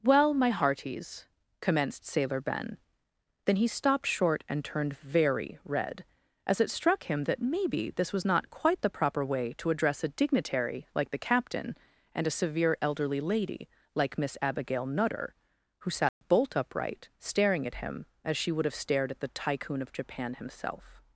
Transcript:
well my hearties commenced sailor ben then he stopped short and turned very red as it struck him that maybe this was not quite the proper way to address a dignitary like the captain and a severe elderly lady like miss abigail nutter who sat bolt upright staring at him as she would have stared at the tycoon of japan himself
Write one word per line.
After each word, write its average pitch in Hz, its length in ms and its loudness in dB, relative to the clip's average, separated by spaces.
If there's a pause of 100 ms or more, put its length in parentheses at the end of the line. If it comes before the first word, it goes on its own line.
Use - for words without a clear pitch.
well 285 300 8
my 254 160 4
hearties - 760 -2 (320)
commenced 151 460 0
sailor 135 360 0
ben - 380 -4 (680)
then 202 100 4
he 214 120 2
stopped 269 400 0
short 175 400 2
and 147 160 -2
turned 147 340 -2
very 139 680 0
red - 420 -4 (420)
as - 140 2
it - 80 2
struck - 340 0
him 147 220 -2
that - 160 0
maybe 294 480 0
this - 240 -2
was 190 100 -2
not 185 280 0
quite - 300 0
the 208 80 0
proper 147 360 0
way 131 280 -2
to - 180 -2
address 151 320 0
a 165 40 0
dignitary 139 880 0
like 147 140 0
the 139 80 -4
captain - 580 0 (400)
and 165 120 0
a 156 40 0
severe 160 500 0
elderly 143 380 0
lady 185 480 -2 (260)
like 147 240 0
miss 147 240 -2
abigail 135 440 -2
nutter 156 480 -2 (460)
who - 100 -4
sat - 380 -2
bolt 233 280 4
upright - 540 -4 (100)
staring 190 480 2
at - 80 -6
him - 300 -6 (180)
as 156 140 -2
she - 140 -2
would 156 140 0
have 147 100 -2
stared 135 360 -2
at - 80 -8
the 135 140 -6
tycoon 143 480 -2
of 131 120 -8
japan 127 420 -6
himself - 680 -10 (140)